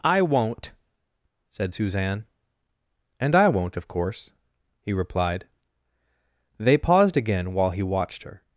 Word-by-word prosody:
"I 190 +1 +4
won't," 120 -8 -1 0.8
said 95 0 -5
Suzanne. 100 0 -3 0.9
"And 140 +5 -1
I 200 +3 +8
won't, 90 - -1
of 90 - -8
course," 90 +4 -6 0.5
he 105 - -6
replied. 90 -1 -2 1.1
They 125 +7 +5
paused 185 +1 +5
again 100 -9 -1
while 95 0 +2
he 95 +2 -4
watched 95 0 -3
her. - - -18
100 Hz, 125 wpm, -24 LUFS, 95-135 Hz, 1.1 s, I